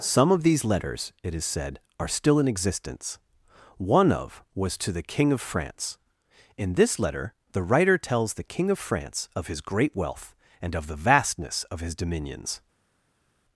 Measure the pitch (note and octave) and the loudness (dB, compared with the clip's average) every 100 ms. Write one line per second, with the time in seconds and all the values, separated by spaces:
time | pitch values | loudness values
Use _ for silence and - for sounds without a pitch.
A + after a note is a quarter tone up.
0 | - B2 D3 F#3+ D#3+ D#3 A2 F#2 C#2 A#1 | 2 4 6 6 4 4 2 0 0 -6
1 | - _ F2+ E2 - E3 G2 C2+ _ - | -10 _ -6 -4 -4 -4 -6 -10 _ -8
2 | D#3+ - D3+ D3 C3+ G2 F#2+ - - - | -6 0 4 4 4 2 -2 -2 -8 -10
3 | - - _ _ _ - - - F#2 D#3 | -10 -12 _ _ _ -20 -20 -8 2 6
4 | F#3+ F2 C2 - _ - F#2+ - - E2+ | 6 4 -2 -14 _ -4 -2 -2 -4 -4
5 | - - D3 C3 - F#2 C#2 - - - | -4 0 2 2 -2 -4 -4 -8 -12 -12
6 | _ _ _ _ _ - F#2+ F2+ A#3 - | _ _ _ _ _ -6 -2 2 2 2
7 | F#2 C#2+ - _ _ G2 F2+ C3 F#3 F#3 | -2 -2 -8 _ _ -4 2 4 4 2
8 | - A#2+ A2 - - - F#3 - - F#2+ | 2 0 0 -4 -8 -2 -2 -2 -2 -4
9 | C#2+ - - - - D#2 - G2 C#3+ G2 | -4 -8 -8 -8 -6 -8 -4 0 0 0
10 | D#2 C2 - _ _ _ F2 E2+ D2+ D2+ | -4 -6 -14 _ _ _ -4 -4 -6 -4
11 | F2 C#3 - - D2+ - - E2 E2+ D#2+ | 4 4 2 -6 -8 -8 -8 -8 -8 -4
12 | E2+ E2 C#2+ A#1+ - - _ _ _ _ | -4 -2 -6 -8 -10 -12 _ _ _ _
13 | _ _ _ _ _ | _ _ _ _ _